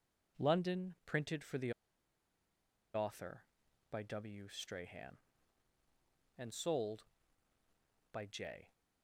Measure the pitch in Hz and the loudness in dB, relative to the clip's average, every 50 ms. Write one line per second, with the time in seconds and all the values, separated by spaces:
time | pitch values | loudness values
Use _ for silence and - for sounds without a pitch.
0 | _ _ _ _ _ _ _ - 127 139 165 180 175 180 180 185 185 185 175 _ | _ _ _ _ _ _ _ 4 6 8 8 8 6 2 0 0 -2 -4 -8 _
1 | _ - - 151 147 - 160 151 - - - 135 131 120 117 _ _ _ _ _ | _ 2 2 2 4 4 0 -2 -2 -2 -2 0 0 0 -2 _ _ _ _ _
2 | _ _ _ _ _ _ _ _ _ _ _ _ _ _ _ _ _ _ - 107 | _ _ _ _ _ _ _ _ _ _ _ _ _ _ _ _ _ _ 2 2
3 | 107 101 - - 98 87 - 123 - _ _ _ _ _ _ _ _ _ - 110 | 2 2 0 -4 -8 -8 -8 -10 -16 _ _ _ _ _ _ _ _ _ -4 -4
4 | 107 107 113 107 107 110 101 101 101 98 - - - - 104 90 90 87 95 - | -2 -2 -4 -4 -4 -6 -8 -8 -10 -8 -8 -8 -4 -4 -4 -4 -4 -6 -8 -10
5 | - 64 - - _ _ _ _ _ _ _ _ _ _ _ _ _ _ _ _ | -10 -10 -12 -16 _ _ _ _ _ _ _ _ _ _ _ _ _ _ _ _
6 | _ _ _ _ _ _ _ - 127 117 - - - 170 160 135 110 104 110 107 | _ _ _ _ _ _ _ -8 -8 -6 -4 -2 2 4 4 4 4 2 -2 -6
7 | - - _ _ _ _ _ _ _ _ _ _ _ _ _ _ _ _ _ _ | -10 -20 _ _ _ _ _ _ _ _ _ _ _ _ _ _ _ _ _ _
8 | _ _ - 113 107 101 - - 98 78 57 50 92 - _ _ _ _ _ _ | _ _ -6 -6 -6 -4 -4 -4 -4 -4 -6 -8 -12 -18 _ _ _ _ _ _